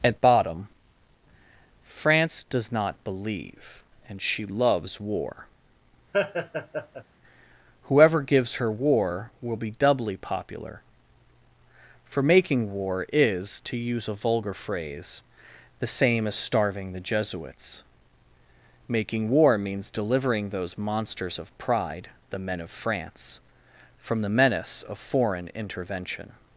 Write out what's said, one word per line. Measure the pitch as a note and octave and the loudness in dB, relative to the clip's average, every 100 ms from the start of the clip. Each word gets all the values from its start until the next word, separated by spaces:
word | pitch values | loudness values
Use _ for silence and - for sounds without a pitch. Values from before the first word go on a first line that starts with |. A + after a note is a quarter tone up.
At | B2 - | 2 6
bottom | B2+ A#2+ F#2 E2 G#2 _ _ _ _ _ _ _ _ - _ _ - | 6 6 4 -6 -12 _ _ _ _ _ _ _ _ -20 _ _ -20
France | - D#3 D#3 E3 - - | -2 2 4 2 -2 -2
does | B2+ G#2+ | -2 0
not | A#2 G2+ D#2+ | -2 -2 -4
believe, | - F#2+ G#2+ G2 G1+ - - - _ - - | -8 -6 -4 -6 -8 -16 -20 -20 _ -20 -16
and | G2 | -6
she | - - G2+ | -4 -4 -6
loves | G2+ B2 F#2 F#2+ - | 2 2 2 -2 -8
war. | G#2 G2 C2+ - - _ _ _ _ _ _ G3+ G3 F3 E3 D#3 - D3+ - C3+ - _ - - - - _ _ | -4 -4 -4 -8 -20 _ _ _ _ _ _ -2 -2 -6 -6 -10 -8 -12 -12 -20 -20 _ -20 -20 -20 -20 _ _
Whoever | - C3+ D#3 D#3+ | 2 8 8 6
gives | C3+ C3+ A#2+ | 4 2 4
her | - A#2 | -2 -2
war | G#2+ C#3+ B2 F#2 F2+ A2+ _ | 0 2 4 2 -2 -10 _
will | A#2 A2 | -8 -6
be | A2+ A2 | -6 2
doubly | C#3 C3+ A2 F#2+ | 2 4 -2 -6
popular, | - F#2 - - D2+ - _ _ _ _ _ _ _ _ _ - - - _ | -6 -6 -6 -12 -12 -14 _ _ _ _ _ _ _ _ _ -20 -20 -20 _
for | - | 0
making | C#3 F#3 F#3 B2+ G#2+ | 6 6 6 0 0
war | G2 F#2+ F#2 - | -2 -2 -2 0
is, | D3 B2 F#2 G2+ - | 2 2 2 -4 -6
to | - A#2+ | -4 -6
use | A#2 A#2+ G#2+ | -4 -4 -4
a | |
vulgar | G2+ A#2+ A#2 G#2 | -4 0 0 -2
phrase, | F#2 - F#2+ D#2 D2 - - _ - - - - _ | -8 -6 -6 -6 -8 -8 -8 _ -20 -20 -20 -20 _
the | A#2 | 2
same | - B2+ A#2 G#2+ | 4 4 4 0
as | |
starving | - - A#2 G#2 G2 F#2+ | -2 2 2 2 -2 -8
the | F#2 | -8
Jesuits; | F#2 G#2+ G#2 F#2 D2 - - - - _ _ _ _ _ _ _ _ _ - | -2 0 0 -4 -8 -10 -8 -8 -14 _ _ _ _ _ _ _ _ _ -2
making | A2+ G#2+ A2 A2 | -2 0 -2 2
war | C#3 D3+ G#2+ | 6 6 4
means | G2 G2 G2+ | 0 -4 -4
delivering | A2 G#2 C3 C3 G#2+ G2+ | -4 0 0 2 0 -2
those | G2 F2 - | -4 -6 -4
monsters | G#2 A2 A2 - F2+ - | -4 -2 -4 -4 -6 -6
of | D#2+ - | -10 -10
pride, | - A#2 E2 D#2+ - - _ | -2 0 -2 -8 -12 -20 _
the | F#2+ | -8
men | F#2+ F2+ | -6 -6
of | E2+ | -8
France, | - A#2 G2+ D#2+ - - - _ _ _ - - _ | -6 -4 -4 -6 -8 -8 -8 _ _ _ -20 -20 _
from | - A2+ | -4 -2
the | G2+ | 0
menace | A2 C3 F#2 - - - | 4 4 2 -2 -4 -4
of | - | -12
foreign | - C3+ A2+ F2+ F2 | -2 0 2 -2 -6
intervention." | - G#2 - F2+ F#2+ F#2 - F2+ - _ | -10 -8 -8 -6 -8 -6 -10 -12 -20 _